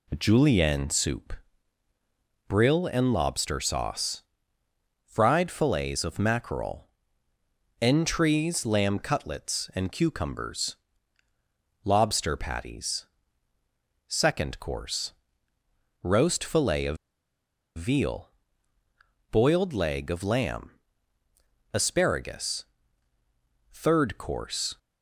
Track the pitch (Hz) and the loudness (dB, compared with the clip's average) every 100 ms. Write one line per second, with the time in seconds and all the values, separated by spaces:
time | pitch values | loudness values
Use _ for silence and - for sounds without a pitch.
0 | _ 73 - 113 151 104 78 71 71 - | _ -2 4 6 6 6 4 2 -2 -2
1 | - 62 _ - _ _ _ _ _ _ | -2 -4 _ -14 _ _ _ _ _ _
2 | _ _ _ _ _ 98 127 160 180 123 | _ _ _ _ _ 4 6 4 0 0
3 | 127 101 69 - - 69 - 67 55 - | 2 2 0 0 -4 -4 -2 -4 -4 -4
4 | - - _ _ _ _ _ _ _ _ | -6 -8 _ _ _ _ _ _ _ _
5 | _ - 110 160 180 - 151 80 69 69 | _ 2 4 4 0 0 0 2 -2 -4
6 | 85 - 104 117 - 64 50 50 _ _ | -6 -2 0 0 -4 -6 -6 -10 _ _
7 | _ _ _ _ _ _ _ _ 117 151 | _ _ _ _ _ _ _ _ 2 2
8 | 165 - 160 151 160 170 117 107 101 101 | 2 2 2 2 0 -2 0 2 2 0
9 | - 147 - 71 - - - 92 95 - | -2 -4 -2 -10 -6 -8 -4 -4 -4 -2
10 | 165 - 76 60 57 53 - - _ _ | -2 -2 -6 -6 -8 -6 -8 -10 _ _
11 | _ _ _ _ _ _ _ _ 98 101 | _ _ _ _ _ _ _ _ 0 2
12 | 107 - - 71 - 60 60 57 - - | 2 0 -4 -4 -6 -8 -8 -12 -8 -8
13 | _ _ _ _ _ _ _ _ _ _ | _ _ _ _ _ _ _ _ _ _
14 | _ - 160 - 71 - - 60 55 - | _ 0 0 0 -6 -6 -8 -8 -8 -8
15 | - _ _ _ _ _ _ _ _ _ | -8 _ _ _ _ _ _ _ _ _
16 | 90 101 165 - - 165 123 73 71 78 | 0 2 2 0 0 2 2 0 -2 -4
17 | _ _ _ _ _ _ _ - 85 139 | _ _ _ _ _ _ _ -8 0 0
18 | 78 53 - _ _ _ _ _ _ _ | 0 -4 -12 _ _ _ _ _ _ _
19 | _ _ _ 110 131 175 190 113 80 71 | _ _ _ 4 4 4 0 0 -2 -2
20 | 71 87 98 120 95 57 - _ _ _ | -4 -4 0 0 -2 -6 -12 _ _ _
21 | _ _ _ _ _ _ _ 107 - - | _ _ _ _ _ _ _ -4 0 2
22 | 175 73 - - - - - _ _ _ | 2 0 -6 -8 -8 -8 -10 _ _ _
23 | _ _ _ _ _ _ _ - 156 165 | _ _ _ _ _ _ _ -4 2 2
24 | 131 - - 64 57 - - - _ _ | 2 -4 -8 -8 -6 -6 -6 -8 _ _